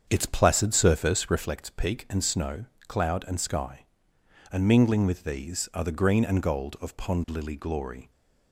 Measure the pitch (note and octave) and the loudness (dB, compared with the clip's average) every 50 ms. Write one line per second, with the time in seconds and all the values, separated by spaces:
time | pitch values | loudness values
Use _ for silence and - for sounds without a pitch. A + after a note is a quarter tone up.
0 | _ - G2+ F#2+ - - - - G#2 F2 - - G#2+ G#2 - - - F2+ D#2 - | _ -2 -2 -2 0 -4 2 4 4 6 6 4 0 0 0 4 4 4 4 4
1 | - D#2+ F2+ - - - F2+ - - - D2+ - - - _ - - F2 A2 - | 2 0 0 0 0 -2 -2 -2 -2 -6 -8 -8 -10 -16 _ -4 -2 -2 -2 -6
2 | - - G2 F#2+ F#2 - - F2+ D2+ C#2 C#2+ E2 A#2 - _ _ - - - G2+ | -8 -4 -4 -2 -2 0 -2 -2 -4 -4 -6 -10 -12 -14 _ _ -20 -8 -4 -2
3 | F2 D#2+ F2 F#2 - - F#2 F2+ - - - D2+ C2+ C2 C2+ - - _ _ _ | 0 0 -2 -4 -4 -6 -6 -6 -4 -4 -4 -4 -4 -6 -12 -18 -20 _ _ _
4 | _ _ _ _ _ _ _ - - - - F#2+ F#2+ G#2 A2+ A#2+ B2 A2+ A2 G#2+ | _ _ _ _ _ _ _ -20 -16 -6 -2 0 4 6 6 6 6 6 4 2
5 | G2+ F#2 F2+ - - D#2 C#2+ C2+ C2+ E2 F2+ - - - - F2 E2 D#2+ D#2+ E2 | 2 2 0 -2 -4 -6 -6 -6 -8 -8 -8 -8 -8 -6 -6 -4 -4 -4 -2 2
6 | F#2+ F#2+ G2 A2 A2+ - G2 F#2 E2 F2 D2 C#2 C2+ D2 - - F2 E2 - - | 2 4 4 4 2 2 0 0 2 0 -2 -2 -4 -8 -10 -10 -12 -12 -10 -10
7 | - - F#2 F2 E2 - D#2+ D#2+ D2+ D#2 D#2 D2 - E2 D#2+ D2 C2+ B1+ B1 B1+ | -4 -2 -2 -2 -2 -2 -4 -6 -6 -6 -10 -8 -6 -6 -4 -4 -6 -8 -12 -14
8 | B1+ _ _ _ _ _ _ _ _ _ | -18 _ _ _ _ _ _ _ _ _